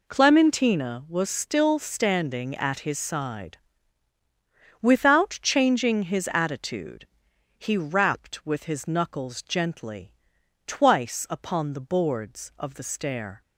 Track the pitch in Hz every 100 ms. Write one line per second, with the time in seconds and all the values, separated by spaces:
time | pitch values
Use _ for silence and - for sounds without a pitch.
0 | _ - 277 302 320 - 254 175 127 120
1 | 151 175 190 - - 294 302 302 - -
2 | 214 185 156 123 127 139 139 139 151 143
3 | - 156 131 110 87 - _ _ _ _
4 | _ _ _ _ _ _ - _ 226 262
5 | 277 294 403 - - 285 262 247 247 214
6 | 175 196 175 165 165 135 - 110 71 58
7 | - _ _ _ _ _ - 214 147 185
8 | 190 120 - - 151 147 - 147 - 165
9 | 170 151 131 120 - 185 170 160 113 104
10 | 90 _ _ _ _ _ - - 277 175
11 | 120 - - 165 - 175 147 139 131 180
12 | 165 120 104 - - _ 139 139 - -
13 | 147 123 104 95 _